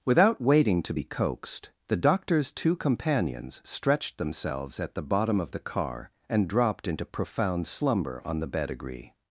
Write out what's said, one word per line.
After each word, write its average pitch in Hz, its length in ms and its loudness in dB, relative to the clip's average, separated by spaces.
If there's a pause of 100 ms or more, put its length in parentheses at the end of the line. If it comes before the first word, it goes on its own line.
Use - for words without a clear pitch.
Without 175 380 4
waiting 120 400 6
to - 140 -4
be 73 100 0
coaxed, - 680 -4 (180)
the 104 80 2
doctor's 151 560 2
two 170 240 0
companions 92 880 -2
stretched - 520 -2
themselves 71 600 -4
at 85 160 -6
the - 80 -6
bottom 101 380 2
of 78 100 -6
the 85 80 -6
car 62 520 -6 (180)
and 104 200 2
dropped 110 380 0
into 80 180 -2
profound 92 640 -2
slumber 80 580 -2
on 80 140 -2
the 78 80 -2
bedigree. 67 680 -6 (200)